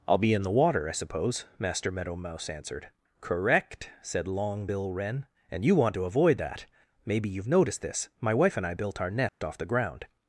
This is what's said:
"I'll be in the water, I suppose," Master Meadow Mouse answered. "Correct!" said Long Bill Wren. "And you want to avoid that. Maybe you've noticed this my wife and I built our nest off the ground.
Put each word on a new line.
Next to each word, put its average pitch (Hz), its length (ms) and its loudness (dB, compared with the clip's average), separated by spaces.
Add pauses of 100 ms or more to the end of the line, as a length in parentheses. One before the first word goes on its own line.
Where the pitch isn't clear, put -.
"I'll 98 100 6
be 110 160 4
in 101 80 2
the 95 80 -2
water, 110 400 2
I 80 40 -4
suppose," 82 520 -4 (140)
Master 92 320 -2
Meadow 90 240 -4
Mouse 87 340 -8
answered. 76 400 -10 (320)
"Correct!" 98 800 0
said 87 260 -4
Long 101 400 -4
Bill 98 280 -2
Wren. 104 340 -4 (240)
"And 92 140 -4
you 180 100 6
want 113 200 4
to 92 100 -2
avoid 131 340 4
that. - 280 -6 (380)
Maybe 107 240 0
you've 95 200 -4
noticed 156 340 4
this - 260 -6 (120)
my 110 140 2
wife 170 220 4
and 92 100 -2
I 87 80 -4
built 101 260 -6
our 90 120 -2
nest 117 340 -2
off - 120 -6
the 87 80 -6
ground. 104 420 -2 (220)